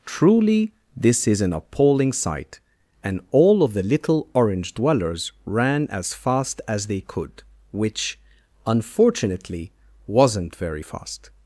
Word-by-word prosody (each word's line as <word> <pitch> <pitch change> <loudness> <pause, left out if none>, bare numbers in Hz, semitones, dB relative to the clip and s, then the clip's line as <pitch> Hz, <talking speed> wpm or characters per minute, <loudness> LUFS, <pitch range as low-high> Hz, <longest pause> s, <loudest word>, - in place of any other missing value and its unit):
Truly 215 +4 +3 0.2
this 120 -2 +3
is 105 -1 +2
an 90 -3 0
appalling 135 - +2
sight, 75 - -5 0.4
and 95 -2 -5
all 195 +2 +6
of 105 - +2
the 100 -2 -2
little 155 +6 0
Orange 95 -8 0
dwellers 100 - -1
ran 135 +8 0
as 95 -2 -5
fast 130 +1 -2
as 105 -1 -3
they 100 -3 -4
could, - - -10 0.3
which, 110 - -3 0.5
unfortunately, 110 - 0 0.4
wasn't 105 -6 +2
very 80 -3 -7
fast. - - -13
110 Hz, 125 wpm, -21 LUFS, 95-140 Hz, 0.5 s, all